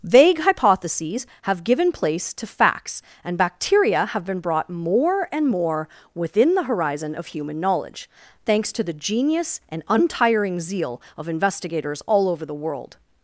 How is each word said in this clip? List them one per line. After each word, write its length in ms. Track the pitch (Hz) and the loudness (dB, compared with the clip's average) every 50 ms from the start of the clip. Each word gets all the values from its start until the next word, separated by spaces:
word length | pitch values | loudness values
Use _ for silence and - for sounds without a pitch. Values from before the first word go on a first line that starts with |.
| - | 0
Vague 360 | 170 196 254 302 359 349 320 | 8 8 8 8 8 6 4
hypotheses 880 | 311 381 381 - - 208 185 185 - 165 - - 160 156 190 254 - _ - _ | 2 2 2 4 4 4 4 4 0 -8 -6 -6 -6 -6 -6 -6 -8 _ -20 _
have 240 | - 196 196 175 165 | -4 -4 -4 -2 2
given 260 | 220 247 247 359 359 | 0 2 4 4 0
place 420 | - - - 156 156 165 - - | 0 2 0 0 0 -2 -6 -8
to 140 | - - - | -10 -12 -12
facts, 560 | - - - 233 - - - _ - - - _ - - _ _ | -12 0 2 2 2 2 -2 _ -14 -16 -16 _ -20 -20 _ _
and 120 | 175 175 | -6 0
bacteria 680 | 175 185 175 _ _ - - 392 415 392 233 175 151 180 | 0 0 0 _ _ 0 2 4 4 4 4 2 2 0
have 200 | 214 - 208 170 | 0 -4 -6 -4
been 140 | 185 190 185 | -4 -6 -4
brought 320 | 170 175 160 156 - - | -2 0 0 0 -2 -4
more 580 | 180 170 170 165 185 240 285 349 381 392 359 - | -8 -6 -2 2 2 2 2 2 0 -2 -4 -4
and 160 | - 311 302 | -2 0 0
more 420 | 277 214 180 170 165 160 156 156 - - - - _ _ | 0 2 0 0 0 -2 -2 -4 -8 -14 -20 -20 _ _
within 400 | 170 170 160 - 202 254 320 370 | -6 -6 -2 2 4 4 4 4
the 100 | 370 285 | 2 0
horizon 520 | 233 240 185 160 147 143 147 156 151 156 | 0 -2 0 0 -2 -2 -4 -6 -6 -6
of 120 | - 170 | -8 -10
human 340 | - - 151 147 151 151 156 | -8 -8 -8 -8 -6 -6 -2
knowledge, 500 | 175 196 190 156 - - - - - _ _ _ - - _ _ _ | 0 0 0 0 -2 -6 -12 -16 -18 _ _ _ -20 -20 _ _ _
thanks 280 | - 214 214 214 - | 0 0 0 0 -4
to 100 | - - | -4 -4
the 100 | 202 170 | -4 -4
genius 680 | 156 151 - - 208 233 262 302 320 330 330 - - - _ _ | -6 -8 -6 -4 -2 0 0 0 0 0 -2 -6 -8 -12 _ _
and 160 | - 165 - - | -10 -10 -2 0
untiring 720 | 208 320 349 320 - - 233 233 233 214 208 190 180 175 | 2 2 2 0 2 0 2 2 2 2 0 -2 -4 -4
zeal 420 | 165 165 196 190 165 127 120 - - - _ | -6 -6 -4 -4 -4 -4 -6 -10 -14 -20 _
of 120 | - 151 165 | -10 -6 -6
investigators 720 | 165 160 185 196 185 - - 175 170 160 147 147 147 143 - | -2 0 0 -2 -2 -4 -8 -6 -6 -4 -4 -4 -8 -8 -2
all 220 | - 190 202 196 185 | 0 2 2 2 0
over 160 | 175 151 160 | -2 -4 -6
the 180 | 143 147 147 | -10 -8 -6
world. 340 | 147 160 147 127 123 - - _ _ _ _ _ | -6 -6 -6 -8 -10 -16 -20 _ _ _ _ _